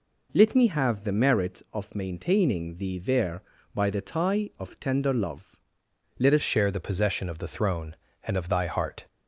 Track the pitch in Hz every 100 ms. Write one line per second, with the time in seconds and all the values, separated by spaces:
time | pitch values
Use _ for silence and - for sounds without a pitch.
0 | _ _ _ 165 220 254 233 151 131 104
1 | 104 101 135 117 92 - - 107 95 104
2 | 95 87 - 208 165 90 82 85 95 92
3 | 98 131 95 87 _ _ _ - 101 98
4 | - 165 180 208 208 - 95 - 135 135
5 | 139 127 90 76 - _ _ _ _ _
6 | _ - 131 147 - 110 101 92 - 92
7 | 104 - 90 78 85 - 104 87 80 -
8 | _ _ - 95 87 90 90 - 78 -
9 | - _